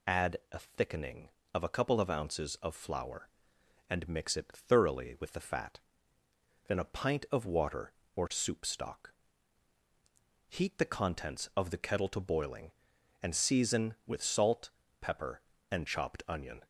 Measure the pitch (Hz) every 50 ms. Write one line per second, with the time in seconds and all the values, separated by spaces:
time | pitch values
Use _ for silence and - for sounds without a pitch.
0 | _ 98 90 90 90 90 90 - _ _ - - - - - - 113 - - 82
1 | 73 65 - 78 76 - _ _ _ _ - 85 87 85 - - 120 - 127 110
2 | 98 90 82 76 76 76 - - 78 73 - - - 82 - - - - 80 65
3 | 62 64 64 - - _ _ _ _ _ _ _ _ _ _ _ _ _ 92 87
4 | 78 82 82 78 - - - 78 - - - - - - 123 120 98 78 67 64
5 | 62 62 60 - - - - - - - - 65 - - _ - _ _ _ _
6 | _ _ _ _ _ _ _ _ _ _ _ _ _ - 101 90 85 - - -
7 | - 135 143 139 - - - 127 113 95 85 82 76 73 - 67 - - _ _
8 | _ _ _ - 87 - - - - - - - - - - - 64 - - _
9 | - - _ _ _ _ _ _ _ _ _ _ _ _ _ _ _ _ _ _
10 | _ _ _ _ _ _ _ _ _ _ - - 180 196 _ - 165 - - -
11 | 104 90 85 - - 78 67 - - - _ 98 95 87 - - - - 104 98
12 | 98 95 - 104 92 92 82 80 73 67 - 107 - - _ _ _ _ _ _
13 | _ _ _ _ - 92 80 - - - 135 127 123 110 120 113 110 110 113 _
14 | _ - - - - - - - 104 110 117 - - - _ _ _ _ _ _
15 | - - - - - 64 - - _ _ _ _ _ _ 98 90 76 - - -
16 | 71 - - - - - 82 76 67 62 55 53 -